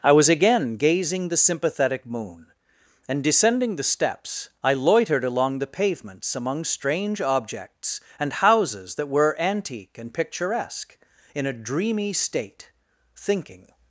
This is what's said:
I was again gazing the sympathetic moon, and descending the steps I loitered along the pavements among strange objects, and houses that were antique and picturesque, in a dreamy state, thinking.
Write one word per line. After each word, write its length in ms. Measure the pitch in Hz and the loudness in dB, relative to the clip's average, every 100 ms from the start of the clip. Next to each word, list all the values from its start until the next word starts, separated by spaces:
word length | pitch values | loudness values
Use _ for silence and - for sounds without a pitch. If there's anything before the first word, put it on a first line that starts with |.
I 80 | - | 8
was 180 | 151 147 | 8 8
again 480 | 160 196 240 131 110 | 6 4 4 0 0
gazing 520 | 151 180 165 185 180 | 2 2 -2 -4 -2
the 80 | 160 | 0
sympathetic 680 | - 165 165 - 131 131 | 0 2 -2 0 0 0
moon, 420 | 117 117 104 85 82 _ _ _ _ _ - | -6 -6 -6 -12 -20 _ _ _ _ _ -6
and 160 | 139 | -2
descending 520 | 139 147 220 247 247 | 2 4 2 2 -2
the 80 | 165 | -2
steps 680 | - - 135 - - - - _ | -4 -2 -2 -4 -12 -12 -14 _
I 100 | 135 | 0
loitered 500 | 135 139 220 214 139 | 2 4 4 4 0
along 360 | 127 123 131 135 | 0 0 0 0
the 80 | 135 | -6
pavements 680 | - 202 175 101 95 - | -2 -2 -2 -10 -12 -8
among 280 | 131 123 147 | -4 -4 -4
strange 580 | 165 - 139 165 208 208 | -4 -4 -2 -2 -2 -2
objects, 800 | 139 135 110 107 95 _ - - _ - | 0 0 -2 -12 -14 _ -10 -10 _ -6
and 140 | 143 | -6
houses 600 | - 196 226 165 104 92 | 2 4 4 2 -6 -10
that 140 | - 143 | -8 0
were 260 | 139 151 151 | 4 4 2
antique 580 | 175 208 196 120 92 - | -2 -2 -6 -12 -12 -14
and 160 | 117 | -10
picturesque, 840 | - 160 - 180 226 - - - _ _ _ _ | -6 -6 -4 -4 -4 -6 -12 -16 _ _ _ _
in 100 | 147 | -6
a 80 | 135 | -6
dreamy 600 | 120 110 143 214 220 208 | -6 -6 -4 -2 -2 -4
state, 580 | 190 - 147 101 _ - _ _ _ _ | -4 -4 -4 -6 _ -20 _ _ _ _
thinking. 560 | - - 202 - 90 95 _ _ | -8 -2 -2 -4 -20 _ _ _